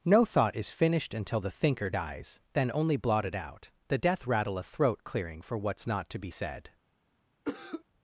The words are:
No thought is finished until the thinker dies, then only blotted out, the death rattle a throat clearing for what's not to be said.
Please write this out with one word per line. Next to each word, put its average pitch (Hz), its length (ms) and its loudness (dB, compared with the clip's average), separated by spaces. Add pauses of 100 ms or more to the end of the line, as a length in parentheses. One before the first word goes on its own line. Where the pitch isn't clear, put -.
No 214 220 8
thought 113 300 2
is 110 160 -4
finished 165 420 2
until 110 260 -2
the 95 120 -4
thinker 120 400 0
dies, 76 500 -6 (140)
then 127 200 0
only 156 220 0
blotted 107 400 0
out, 82 340 -10 (200)
the 139 80 0
death 175 320 0
rattle 104 320 0
a 90 40 -6
throat 131 400 0
clearing 82 380 -6
for 117 160 -6
what's 101 300 -2
not 101 220 -2
to 98 100 -6
be 95 100 -8
said. 78 440 -8 (1300)